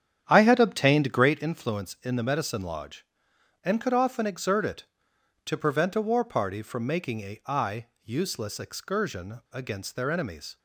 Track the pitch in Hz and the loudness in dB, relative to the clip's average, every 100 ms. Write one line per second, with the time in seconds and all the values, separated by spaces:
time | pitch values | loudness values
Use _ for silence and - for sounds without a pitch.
0 | _ _ - 175 214 247 226 - 135 147 | _ _ 6 8 8 8 6 6 4 6
1 | 131 120 131 151 151 165 - 104 95 - | 4 4 4 4 -4 -4 -4 -4 -6 -10
2 | 127 123 117 151 156 110 90 78 71 - | -4 -2 -2 -2 -4 -6 -6 -8 -10 -16
3 | _ _ _ _ _ _ 165 226 254 254 | _ _ _ _ _ _ -2 -2 0 2
4 | 254 254 214 87 - 208 151 - - _ | 0 0 -4 -2 0 0 0 -6 -16 _
5 | _ _ _ _ - 156 151 139 185 220 | _ _ _ _ -6 -2 0 2 0 0
6 | 214 240 233 123 98 101 110 123 117 170 | 0 0 0 -2 -2 -4 -6 -4 -2 -2
7 | 151 110 98 104 - 139 110 110 117 _ | -4 -8 -8 -12 -4 -2 -2 -4 -12 _
8 | - 127 190 - 104 - 98 - - 196 | -8 -4 -4 -6 -8 -8 -12 -14 -6 -4
9 | 185 92 90 117 _ 135 127 101 - - | -4 -6 -10 -14 _ -12 -8 -8 -8 -6
10 | 127 175 127 78 - - | -4 -4 -6 -10 -16 -16